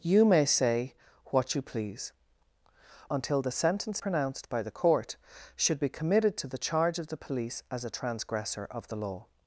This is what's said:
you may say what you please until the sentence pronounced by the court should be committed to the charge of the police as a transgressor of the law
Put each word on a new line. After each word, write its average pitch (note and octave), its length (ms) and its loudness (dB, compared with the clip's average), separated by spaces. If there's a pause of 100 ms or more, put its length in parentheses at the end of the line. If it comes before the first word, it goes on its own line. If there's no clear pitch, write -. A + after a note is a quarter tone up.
you G3+ 220 6
may F3 200 8
say B2 500 2 (300)
what - 280 2
you C#3+ 80 0
please G#2+ 500 -6 (1000)
until C#3 300 0
the C3 100 -2
sentence G3 500 -2
pronounced D3 560 -4
by A#2+ 100 -2
the G#2 100 -6
court D3+ 460 2 (400)
should D3 220 0
be C#3 100 0
committed G3+ 480 2
to - 100 -8
the C3 120 -8
charge E3 400 0
of D#3 80 -6
the D#3 100 -6
police A#2+ 540 -6
as B2 140 -6
a A2+ 60 -6
transgressor A2 760 -6
of - 220 -10
the A2 80 -6
law G2 300 -6 (200)